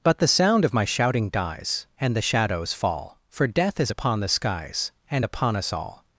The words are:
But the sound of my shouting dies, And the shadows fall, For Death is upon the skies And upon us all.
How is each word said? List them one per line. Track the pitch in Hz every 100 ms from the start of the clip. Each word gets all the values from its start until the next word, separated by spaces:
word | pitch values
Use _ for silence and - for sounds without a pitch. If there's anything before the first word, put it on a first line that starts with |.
But | 170 -
the | 156
sound | - 190 226
of | 156
my | 117
shouting | 104 - 123 127 104
dies, | 104 87 78 - - - _
And | 131
the | 110
shadows | - 120 107 87 85
fall, | - 95 78 - _ _
For | - 135
Death | 131 190 -
is | 120
upon | 104 131 107
the | 98
skies | - 117 90 76 - - _ _
And | 139
upon | 127 - 123
us | 104 -
all. | 80 - - _